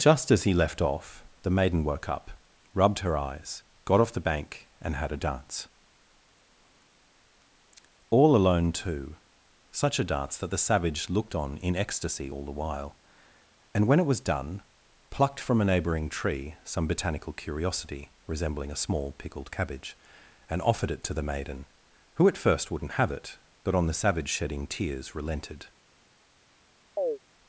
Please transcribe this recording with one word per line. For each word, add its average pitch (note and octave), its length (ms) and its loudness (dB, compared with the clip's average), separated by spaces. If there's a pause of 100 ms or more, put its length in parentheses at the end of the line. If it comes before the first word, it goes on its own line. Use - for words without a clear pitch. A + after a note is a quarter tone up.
Just D3 300 6
as A2 140 6
he F#2+ 100 6
left E2 260 2
off, D2 420 -2 (200)
the F#2 80 0
maiden F#2 320 4
woke D2 260 -2
up, - 220 -6 (420)
rubbed G2 260 4
her F2 160 0
eyes, C#2+ 460 -6 (240)
got G2 160 6
off A2+ 120 2
the E2+ 140 -2
bank, D2+ 400 -4 (120)
and D#2+ 160 -4
had D2 160 -4
a D2 60 -6
dance - 500 -6 (2500)
all C#3 240 8
alone F2+ 380 6
too D2+ 460 -6 (540)
such - 280 -2
a A2 40 2
dance C#2+ 340 -2
that F2 120 -6
the F#2+ 80 -2
savage E2+ 520 0
looked F#2+ 260 -2
on C#2+ 220 -4
in F2+ 180 -2
ecstasy E2 540 -4
all C#2+ 180 -8
the C#2+ 140 -8
while, D2 360 -6 (760)
and G#2 140 2
when C#3+ 100 6
it F3+ 80 4
was B2 240 0
done, D2+ 320 -4 (480)
plucked C#3 300 0
from A#2 200 2
a G#2 60 4
neighbouring E2 440 2
tree D2+ 440 -4 (100)
some D#2+ 220 -2
botanical D#2+ 460 -4
curiosity, D2+ 800 -6 (160)
resembling D2+ 420 -4
a D2 140 -6
small C#2+ 340 -2
pickled C#2 320 -12
cabbage, - 480 -8 (500)
and F2 140 -4
offered A2 300 0
it C#2 100 -6
to - 120 -6
the D2 140 -4
maiden, C#2 380 -6 (480)
who F3 140 4
at F#3+ 100 2
first - 320 2
wouldn't D2+ 300 -6
have A#2 100 2
it, - 300 -10 (240)
but F#2 100 0
on F2 140 4
the D#2+ 60 0
savage E2 360 0
shedding D2 380 -4
tears C#2 480 -6
relented. D2+ 500 -6 (1800)